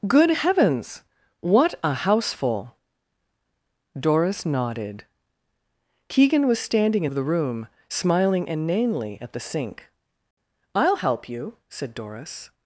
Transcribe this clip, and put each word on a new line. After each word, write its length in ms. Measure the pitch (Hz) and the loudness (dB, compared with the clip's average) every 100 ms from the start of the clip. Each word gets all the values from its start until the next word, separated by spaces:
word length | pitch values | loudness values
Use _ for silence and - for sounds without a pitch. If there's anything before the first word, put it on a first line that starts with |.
| 196 | 4
"Good 240 | 269 330 | 4 4
heavens! 720 | 320 330 381 202 127 101 - _ _ _ _ | 2 2 4 4 2 -6 -18 _ _ _ _
What 320 | 175 208 339 - | 2 4 4 0
a 80 | 156 | -4
houseful." 840 | 131 185 220 - - 131 107 123 _ _ _ _ _ _ _ _ _ _ _ _ 143 | -2 2 2 0 -2 -2 -2 -6 _ _ _ _ _ _ _ _ _ _ _ _ -4
Doris 460 | 156 156 175 202 165 | 0 2 2 -2 -2
nodded. 580 | 139 120 113 104 104 - _ _ _ _ _ _ _ _ _ _ | -2 -2 -4 -8 -10 -18 _ _ _ _ _ _ _ _ _ _
Keegan 400 | - 269 302 277 | 4 6 6 2
was 100 | 226 | 0
standing 460 | - 220 214 214 | 0 2 2 2
in 80 | |
of 100 | 151 | 0
the 80 | 139 | -2
room 460 | 135 170 143 117 113 _ _ | 0 0 0 -4 -8 _ _
smiling 640 | - 180 170 190 185 165 | -4 0 2 2 0 -2
inanely 680 | 156 160 190 240 165 107 101 | -4 -2 0 0 -2 -4 -8
at 100 | 120 | -10
the 80 | 127 | -10
sink. 500 | - 156 113 - - _ _ _ _ _ _ _ _ | -6 -6 -6 -10 -20 _ _ _ _ _ _ _ _
"I'll 220 | 190 285 - | 0 2 2
help 320 | 156 117 - | 0 -2 -4
you," 260 | 120 165 - _ | -8 -10 -12 _
said 260 | - 131 | -10 -8
Doris. 560 | 117 107 107 147 - - _ | -8 -10 -10 -14 -16 -20 _